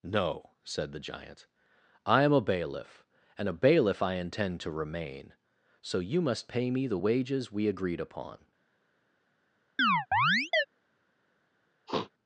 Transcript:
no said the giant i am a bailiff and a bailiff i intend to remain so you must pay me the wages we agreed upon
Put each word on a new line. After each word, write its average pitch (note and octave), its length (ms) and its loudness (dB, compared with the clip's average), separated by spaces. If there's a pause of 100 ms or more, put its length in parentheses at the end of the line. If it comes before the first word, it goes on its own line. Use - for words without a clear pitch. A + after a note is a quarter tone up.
no F2+ 480 -2 (120)
said D2+ 280 -6
the D2 80 -10
giant - 480 -14 (580)
i A#2+ 180 6
am D3 100 6
a C#3 80 6
bailiff E2 640 -4 (320)
and G#2 100 -4
a F#2 60 -2
bailiff C3 480 4
i F#2 140 0
intend F2+ 460 -4
to F2 100 -6
remain D2+ 640 -8 (480)
so - 180 -4
you A2 220 0
must B2+ 260 -2
pay B2 240 -2
me C3+ 160 0
the G#2+ 100 0
wages B2+ 560 0
we G#2 160 0
agreed F2+ 320 -2
upon - 460 -10 (3750)